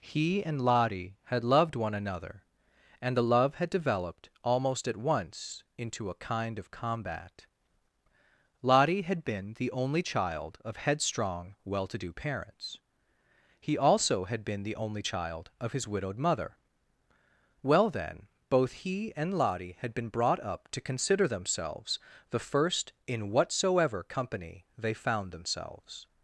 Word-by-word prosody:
He 170 +7 +1
and 155 -3 -2
Lottie 115 -7 +3
had 125 -1 -1
loved 150 +5 +6
one 110 -3 -1
another. 100 -1 -6 0.6
And 125 0 -1
the 120 - +6
love 120 +4 +5
had 175 +1 -1
developed 100 - -1
almost 125 0 +1
at - - -2
once - - -2
into 115 -3 -6
a 90 - -6
kind 115 -1 -4
of 95 - -12
combat. 115 -1 -6 1.1
Lottie 140 +10 +7
had 175 -2 -2
been 105 -4 -5
the 125 +2 -3
only 135 +7 0
child - - -2
of - - -8
headstrong, 100 - 0
well 95 -1 -2
to - - -7
do 90 - -7
parents. - - -6 0.8
He - - 0
also 90 - +5
had 110 +2 -4
been 100 -1 -4
the 110 0 -4
only 105 -1 -5
child 85 -2 -4
of 115 -2 -4
his 130 -4 -2
widowed 100 -1 -4
mother. 165 +3 0 1.1
Well - - +7
then, 100 +2 -7 0.2
both 130 -1 +4
he 200 +3 -5
and 170 +6 -1
Lottie 90 - 0
had 125 -2 -6
been 115 -1 -4
brought 115 +2 +3
up - - -8
to - - -4
consider 195 +9 +3
themselves 90 - -2 0.3
the - - 0
first 155 +5 +1 0.2
in 110 -5 -3
whatsoever 175 - +3
company 100 -8 -6
they 110 -1 -1
found 110 -6 -2
themselves. 85 0 -6
115 Hz, 145 wpm, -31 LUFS, 100-140 Hz, 1.1 s, Lottie